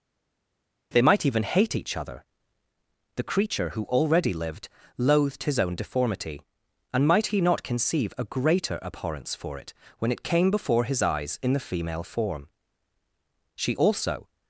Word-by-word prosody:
They 120 - +6
might 190 +9 +6
even 115 -5 +2
hate 195 - +2
each - - -3
other; - - -8 0.9
the - - -4
creature 205 +2 0
who 110 - -4
already 155 - +2
lived 80 -1 -7 0.3
loathed 140 +1 +3
his 145 -3 0
own 90 -1 +1
deformity, 95 - -3 0.5
and 135 +3 +3
might 200 +6 +5
he 205 0 +1
not 175 0 +3
conceive 120 - 0
a - - -3
greater 155 - +1
abhorrence 75 -5 -6
for 70 -1 -8
it - - -14 0.3
when 115 +2 +1
it - - -6
came 175 +2 +4
before 125 - +1
his 130 +1 -1
eyes 75 -1 -1
in 130 +1 +2
the 140 - -3
female 85 -2 -4
form? 90 -6 -4 1.1
She - - -1
also - - +1
125 Hz, 155 wpm, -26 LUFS, -, 1.1 s, They